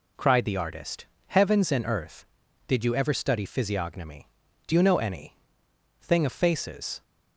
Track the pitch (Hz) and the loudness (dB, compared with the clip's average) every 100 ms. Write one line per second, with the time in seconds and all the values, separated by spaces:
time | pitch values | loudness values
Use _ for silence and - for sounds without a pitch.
0 | _ - 143 127 110 95 82 82 80 - | _ -2 2 2 2 -2 -4 -8 -12 -14
1 | - _ _ 190 196 208 196 131 113 104 | -18 _ _ 2 4 2 2 0 0 -4
2 | 76 - _ _ _ _ - 127 117 120 | -6 -18 _ _ _ _ -2 0 0 0
3 | 135 143 - 110 98 - 101 98 85 85 | -2 -2 0 -2 -2 -4 -2 -2 -4 -8
4 | 80 73 - _ _ _ - 165 190 185 | -12 -14 -20 _ _ _ 0 4 4 4
5 | 107 92 - _ _ _ _ _ _ _ | 0 -6 -12 _ _ _ _ _ _ _
6 | - 170 143 - 175 160 - 73 - - | 0 2 2 0 0 0 -6 -12 -12 -14
7 | _ _ _ | _ _ _